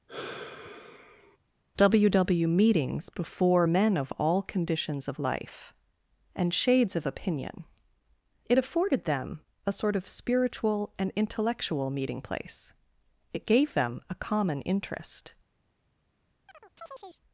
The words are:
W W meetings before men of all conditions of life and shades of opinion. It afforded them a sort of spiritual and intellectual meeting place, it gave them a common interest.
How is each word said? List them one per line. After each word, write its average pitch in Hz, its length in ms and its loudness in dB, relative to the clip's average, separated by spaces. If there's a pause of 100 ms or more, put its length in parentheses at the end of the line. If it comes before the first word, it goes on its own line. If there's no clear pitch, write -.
(1800)
W 202 320 6
W 180 400 4
meetings 165 640 2
before 180 560 2
men 180 340 4
of 135 180 -4
all 170 280 0
conditions 160 640 -2
of 135 100 -6
life - 560 -6 (640)
and 175 180 0
shades 254 400 4
of 156 100 -2
opinion. 147 600 -4 (840)
It 247 140 4
afforded 330 460 -2
them 147 340 -2 (260)
a 196 60 0
sort 208 240 -2
of 185 100 -2
spiritual 226 920 -2
and 190 160 0
intellectual 214 760 -2
meeting 135 320 -4
place, - 520 -10 (580)
it - 120 -8
gave 269 300 2
them 123 340 -2
a 180 60 -6
common 190 480 -2
interest. - 720 -6 (2000)